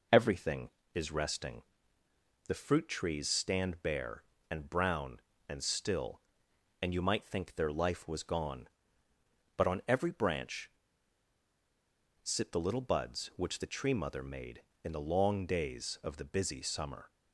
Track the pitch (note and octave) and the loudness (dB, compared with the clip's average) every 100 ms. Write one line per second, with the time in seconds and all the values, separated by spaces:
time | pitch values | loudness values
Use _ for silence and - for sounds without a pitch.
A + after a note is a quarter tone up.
0 | _ A#2+ A#2 F#2 - C#2 A#1+ _ _ F2 | _ 8 8 2 0 -2 -6 _ _ -4
1 | D2+ D2+ D2 - C#2 A1+ - _ _ _ | -2 0 -2 -2 -8 -10 -18 _ _ _
2 | _ _ _ _ - F#2+ - D3 - - | _ _ _ _ -6 -6 2 0 2 -4
3 | F2 D2 C#2+ - - F#2+ F#2 E2+ E2 C#2+ | -2 -2 0 -2 0 0 0 -2 -2 -2
4 | A#1+ A1 _ _ _ E2 C#2+ E2+ F#2 D#2+ | -4 -10 _ _ _ -8 -2 2 2 2
5 | C2+ A#1 _ _ - C#2+ - - - E2+ | -4 -12 _ _ -10 -6 -4 -2 0 0
6 | A#1+ - _ _ _ _ _ _ F2+ F2+ | -2 -8 _ _ _ _ _ _ 0 2
7 | F#2 G#2+ - G2 F2+ - D#2 D2+ F2 F2 | 2 0 0 -4 -4 0 0 2 0 0
8 | - D#2 - E2+ D2+ C2 - _ _ _ | -4 -6 -2 -2 -2 -6 -12 _ _ _
9 | _ _ _ _ _ - F#2 F#2+ - B2+ | _ _ _ _ _ 2 2 2 2 2
10 | E3+ F#3 G2+ C#2+ B1+ - - _ _ _ | 2 2 2 2 -4 -10 -12 _ _ _
11 | _ _ _ _ _ _ _ _ _ _ | _ _ _ _ _ _ _ _ _ _
12 | _ _ - - A2 F2 E2+ B2 B2+ D#2+ | _ _ -4 -2 0 2 2 0 2 0
13 | B1 A#1+ - - F2 - - - C3+ B2 | 2 -8 -10 -4 -2 -2 -6 -2 0 0
14 | C#2+ C2 C2+ C2+ B1 A#1 _ _ - D#2+ | 0 -4 -8 -8 -10 -14 _ _ -6 -4
15 | D2 F2 G2+ G2+ F2+ F2+ C#2+ B1 - - | 0 4 4 2 0 0 0 -4 -8 -6
16 | - D2+ D2 F#2+ F#2+ C2+ - - D2 C2 | -8 -8 -2 0 0 -4 -6 -4 -6 -6
17 | - _ _ | -14 _ _